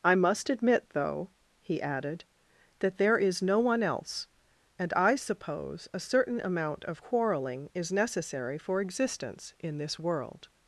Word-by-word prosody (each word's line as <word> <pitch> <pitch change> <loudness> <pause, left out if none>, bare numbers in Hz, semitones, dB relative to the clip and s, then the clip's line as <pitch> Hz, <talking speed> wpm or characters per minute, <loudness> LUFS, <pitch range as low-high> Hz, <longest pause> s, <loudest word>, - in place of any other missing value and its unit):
"I 180 +2 +8
must 190 +5 +3
admit, 245 -3 +4
though," 150 +5 -2 0.3
he 170 - -3
added, 145 +4 -4 0.5
"that 190 -1 0
there 215 +3 +6
is 190 -2 +2
no 195 +3 +4
one 235 -1 +4
else; 195 - -2 0.5
and 180 -1 -2
I 195 +8 +6
suppose 280 - -6
a - - -4
certain 250 -2 +2
amount 165 -6 -2
of 170 +2 -8
quarrelling 150 - -1
is 180 +1 -3
necessary 165 - -1
for 190 +4 -1
existence 200 +7 -3
in 160 -3 -6
this 150 0 -4
world." 165 -6 -4
185 Hz, 150 wpm, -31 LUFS, 155-220 Hz, 0.5 s, I